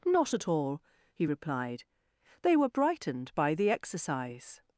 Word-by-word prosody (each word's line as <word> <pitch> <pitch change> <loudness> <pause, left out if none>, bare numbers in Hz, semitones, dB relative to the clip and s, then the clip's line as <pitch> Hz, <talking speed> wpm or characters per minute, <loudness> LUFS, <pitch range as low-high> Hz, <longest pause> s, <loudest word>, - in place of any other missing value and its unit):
"Not 345 -7 +4
at 205 -5 -1
all," 145 -2 0 0.3
he 170 - 0
replied: 140 -5 -3 0.6
"they 350 -2 +6
were 285 -3 +5
brightened 250 - -1
by 150 0 +3
the 205 +4 +3
exercise." 130 - -4
160 Hz, 140 wpm, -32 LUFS, -, 0.6 s, they